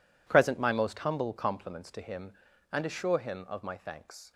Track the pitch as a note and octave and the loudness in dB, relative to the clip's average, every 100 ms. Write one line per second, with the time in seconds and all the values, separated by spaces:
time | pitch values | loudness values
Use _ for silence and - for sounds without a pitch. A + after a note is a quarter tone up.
0 | _ _ _ D3+ C3+ B2 A#2+ A2+ A2 - | _ _ _ 8 8 2 2 2 0 0
1 | D3+ D#3 A#2+ G#2 A2 G2 - E2+ F2 - | -4 -2 -4 -2 -2 -2 -8 -12 -12 -12
2 | G2 F#2 F#2+ - _ _ _ C#3+ D#3 - | -10 -10 -10 -18 _ _ _ -4 -4 -4
3 | F3+ E3+ A2+ F#2+ F#2 G2+ F#2+ F#2 - D2+ | 0 2 0 -8 -8 -8 -8 -8 -10 -12
4 | - - - | -16 -20 -20